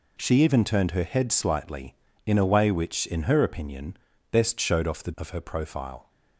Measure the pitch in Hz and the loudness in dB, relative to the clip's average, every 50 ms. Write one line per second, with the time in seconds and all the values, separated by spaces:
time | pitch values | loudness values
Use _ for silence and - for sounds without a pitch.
0 | _ _ _ - - - 127 131 151 160 143 120 104 - 113 101 92 87 85 90 | _ _ _ -10 0 2 4 4 6 6 4 4 2 4 2 2 2 2 0 -2
1 | 87 - - 131 131 120 - - - 92 78 76 73 - 76 69 65 65 _ _ | -4 0 -2 -2 0 0 -2 -2 0 0 -2 -2 -4 -8 -10 -10 -10 -14 _ _
2 | _ _ _ _ _ 107 104 104 98 95 101 104 107 104 98 82 82 - - - | _ _ _ _ _ 0 2 2 4 4 4 4 4 4 2 0 -2 -4 -4 -6
3 | - - 85 82 76 117 143 156 123 - - 82 78 71 69 67 69 80 - _ | -6 -4 -4 -2 0 2 2 2 2 0 -2 -8 -8 -8 -8 -10 -10 -10 -12 _
4 | _ _ _ _ _ _ - 113 113 - - - - - 87 82 80 82 78 - | _ _ _ _ _ _ 2 2 2 2 -2 -4 0 0 2 2 2 0 -4 -4
5 | - - 78 - 85 - - 87 - - - 80 78 - - 71 67 67 65 64 | -8 -10 -8 -8 -10 -8 -8 -10 -10 -6 -6 -6 -6 -6 -8 -10 -10 -10 -12 -16
6 | _ _ _ _ _ _ _ | _ _ _ _ _ _ _